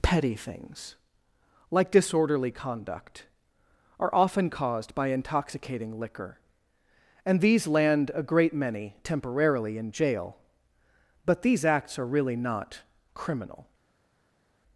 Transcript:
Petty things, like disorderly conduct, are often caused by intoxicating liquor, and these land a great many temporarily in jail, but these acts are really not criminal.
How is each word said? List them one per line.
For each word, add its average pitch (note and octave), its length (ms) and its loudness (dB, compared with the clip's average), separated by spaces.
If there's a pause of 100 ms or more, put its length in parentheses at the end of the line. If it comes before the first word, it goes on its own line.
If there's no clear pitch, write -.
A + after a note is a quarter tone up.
Petty C#3+ 340 2
things, - 600 -14 (720)
like F3+ 220 2
disorderly D3+ 600 4
conduct, A2+ 760 -12 (720)
are - 140 0
often F#3 360 2
caused A#2+ 460 -4
by C3+ 120 -2
intoxicating C3 920 -6
liquor, G#2 400 -10 (880)
and F#3 140 2
these G#3+ 280 4
land D3+ 480 4
a D#3+ 80 -4
great E3 300 4
many A2 500 -6
temporarily C3 760 0
in A2+ 140 -8
jail, G#2 460 -2 (880)
but E3+ 160 2
these A#3 240 2
acts D3+ 340 2
are B2 80 -4
really C3 280 0
not A#2+ 460 -4 (320)
criminal. - 560 -8 (1040)